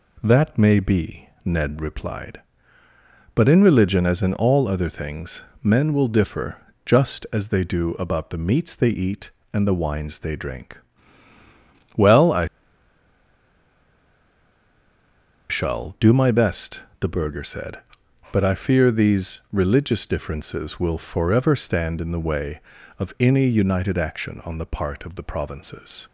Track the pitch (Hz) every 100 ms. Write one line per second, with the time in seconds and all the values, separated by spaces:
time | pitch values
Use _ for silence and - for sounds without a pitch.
0 | _ - 107 127 156 - 104 104 98 95
1 | 80 - - _ - 85 73 76 78 -
2 | - - 62 - _ _ _ _ _ _
3 | _ _ _ - 113 175 202 131 95 92
4 | 87 90 92 - 117 139 110 95 82 -
5 | 73 73 85 - - _ 104 120 156 143
6 | 131 110 98 - 62 - _ _ - 120
7 | 135 - - 110 101 95 90 87 85 -
8 | 90 82 - 85 85 139 - - 123 104
9 | 92 101 - _ _ 107 101 92 78 76
10 | 76 - 82 76 71 64 - - _ _
11 | _ _ _ _ _ _ _ _ _ -
12 | 101 117 170 90 82 _ _ _ _ _
13 | _ _ _ _ _ _ _ _ _ _
14 | _ _ _ _ _ _ _ _ _ _
15 | _ _ _ _ - - 76 58 67 -
16 | 107 131 131 113 107 - - - - _
17 | 90 87 78 73 71 - 71 - _ -
18 | _ _ - 101 95 92 - 131 127 110
19 | 104 98 92 - _ 101 92 127 143 107
20 | - - - 78 - 80 76 - 87 80
21 | - 90 85 113 156 135 - 87 82 82
22 | 85 85 80 73 73 76 _ - - -
23 | 95 - 123 135 131 110 95 92 92 87
24 | 78 - - - - 82 80 - 76 71
25 | 85 92 73 80 73 69 - - - -
26 | -